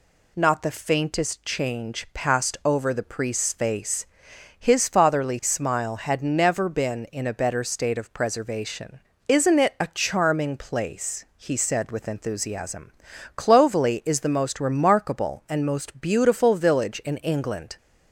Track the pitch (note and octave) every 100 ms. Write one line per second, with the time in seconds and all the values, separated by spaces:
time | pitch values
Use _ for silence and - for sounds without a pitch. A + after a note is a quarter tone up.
0 | _ _ _ - E3 D#3 D3+ - - D#3
1 | D#3 - D3+ - - - C3+ A#2+ A2+ A2+
2 | - - C#3+ C3 - - D3 C#3+ C3 A#2+
3 | - - B2+ A#2+ - - A#2 G#2+ G2+ -
4 | - _ - - - _ - B3 - G3
5 | D#3+ D3 C3+ B2 - - C#3 B2 A2+ A2+
6 | D3 C#3 C#3+ D3+ F3 F3 F#3 D3+ C3 A#2
7 | A2+ C#3+ B2+ A2+ B2 B2 B2 - A#2+ A#2
8 | A2 - A#2+ A2+ A2 A2 G#2+ - A2 C3
9 | _ _ - C#4+ D4 D#4 C4+ _ E3+ -
10 | - G3 E3 D#3 D3 C3+ - B2+ F#2 A#1+
11 | - - - _ - C3 - B2+ G#2+ A2
12 | - G#2+ A2+ G#2 G#2+ G2+ F2+ F2 - _
13 | - - - - - A#3 D4 F#3 B2 A#2
14 | - D3 D3+ C#3+ C3+ - C3+ C3+ E3+ G#3
15 | - B2+ F#2 C#2 - D3+ C#3+ C#3+ - C3
16 | E3 G#3+ B3 - A#3+ G3 E3+ C#3 G#2 -
17 | - C#3+ E3 D3+ B2+ G2 D#2 - _ _
18 | _